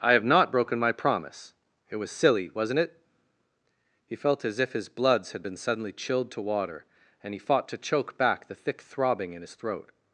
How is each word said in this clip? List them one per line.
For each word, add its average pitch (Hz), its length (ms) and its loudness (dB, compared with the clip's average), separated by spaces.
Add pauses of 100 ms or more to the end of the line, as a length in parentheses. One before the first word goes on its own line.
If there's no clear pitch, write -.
"I 120 100 6
have 113 100 6
not 143 280 4
broken 120 280 0
my 117 120 2
promise. 98 600 -4 (360)
It 110 80 -6
was 104 120 -6
silly, 104 400 4
wasn't 110 300 0
it?" 170 200 -2 (1080)
He 117 80 -6
felt 143 280 0
as 107 140 -2
if 127 160 0
his 104 160 -4
bloods 120 420 2
had 87 120 -10
been 92 160 -8
suddenly 110 340 -4
chilled 127 400 -4
to 113 100 -8
water, 98 440 -4 (360)
and 101 120 -8
he 98 40 -8
fought 135 300 0
to 120 100 -8
choke - 400 -2
back 117 300 0
the - 80 -12
thick - 260 -6
throbbing 104 520 -2
in 87 80 -12
his - 140 -16
throat. 107 360 -6 (220)